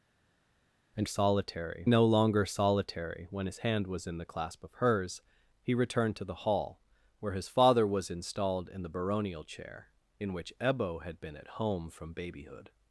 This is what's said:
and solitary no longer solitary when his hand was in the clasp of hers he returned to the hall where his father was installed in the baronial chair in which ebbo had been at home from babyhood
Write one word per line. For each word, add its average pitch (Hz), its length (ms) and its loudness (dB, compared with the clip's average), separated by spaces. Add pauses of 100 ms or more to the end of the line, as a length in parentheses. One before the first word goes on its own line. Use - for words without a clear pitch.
(960)
and 107 120 0
solitary 95 840 0
no 117 160 8
longer 110 400 6
solitary 90 840 0
when 95 160 -4
his 92 140 -6
hand 107 280 0
was 90 200 -6
in 85 120 -6
the 85 60 -8
clasp - 400 -8
of - 100 -18
hers 107 460 0 (420)
he 123 120 0
returned 117 420 2
to 98 80 -10
the 90 180 -10
hall 95 380 0 (400)
where 104 120 -4
his 95 160 -4
father 127 380 6
was 98 240 0
installed 92 580 -4
in 92 140 -10
the 82 60 -6
baronial 90 560 -2
chair - 440 -14 (300)
in 101 140 -4
which 85 280 -8
ebbo 110 420 -2
had 85 180 -12
been 78 160 -10
at - 100 -18
home 92 440 -2
from 82 240 -12
babyhood 73 560 -12 (200)